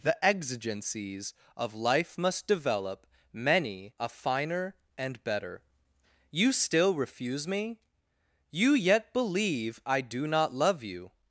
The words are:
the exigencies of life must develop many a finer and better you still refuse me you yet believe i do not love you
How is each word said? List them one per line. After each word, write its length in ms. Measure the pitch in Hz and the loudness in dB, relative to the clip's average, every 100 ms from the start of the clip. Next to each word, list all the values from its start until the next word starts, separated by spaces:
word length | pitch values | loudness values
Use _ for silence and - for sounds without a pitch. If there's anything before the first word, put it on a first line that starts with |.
the 160 | 143 - | 0 2
exigencies 1080 | 190 202 135 123 110 104 - 110 98 98 98 - _ | 2 2 -4 -4 -4 -4 -6 -6 -6 -8 -10 -14 _
of 180 | - 120 | -8 -6
life 440 | 110 117 143 170 - | -2 2 2 0 -2
must 300 | 180 180 - | -2 -2 -2
develop 580 | 196 139 104 95 - _ _ _ | 0 0 -2 -4 -10 _ _ _
many 640 | 110 127 180 127 95 101 _ | -4 2 2 0 -8 -14 _
a 100 | 117 | -8
finer 680 | - 135 131 151 175 185 - _ - | -4 -2 -2 -2 -4 -6 -10 _ -8
and 260 | 131 123 | -8 -6
better 400 | - 104 92 90 _ _ _ _ _ _ _ | -4 -4 -4 -12 _ _ _ _ _ _ _
you 200 | 151 240 | 2 4
still 440 | 254 - 165 190 | 4 4 4 4
refuse 520 | 165 120 - 123 139 151 | 2 -4 -4 -6 -4 -4
me 340 | 196 220 226 _ _ _ _ _ _ _ | -4 -4 -10 _ _ _ _ _ _ _
you 240 | 156 247 | 2 4
yet 400 | 294 180 220 - | 4 4 4 2
believe 680 | 247 233 180 214 131 113 113 | -2 0 0 0 0 -4 -6
i 160 | - 135 | -2 -2
do 260 | 123 120 151 | -2 -6 0
not 260 | 156 156 | 2 0
love 300 | 127 170 170 | 2 2 2
you 280 | 110 90 90 _ _ | -6 -10 -12 _ _